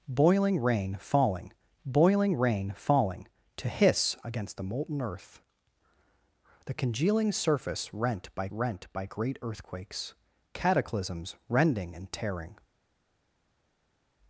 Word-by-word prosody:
Boiling 180 +8 +5
rain 100 -5 0
falling 110 -6 +1 0.3
boiling 185 +8 +5
rain 105 -5 +1
falling 120 -6 +1 0.3
to - - -5
hiss - - +4
against 115 -3 -7
the - - -7
molten 140 - -4
Earth! 100 -7 -8 1.3
The - - -4
congealing 170 - +1
surface 155 -7 0
rent 110 -2 -2
by 95 0 -4
rent 110 -2 -4
by 95 0 -6
great 110 +7 -4
earthquakes; 100 -4 -8 0.4
cataclysms 90 -2 -1
rending 120 - +3
and 95 +3 -13
tearing... 90 -7 -6
120 Hz, 105 wpm, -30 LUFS, 95-145 Hz, 1.3 s, Boiling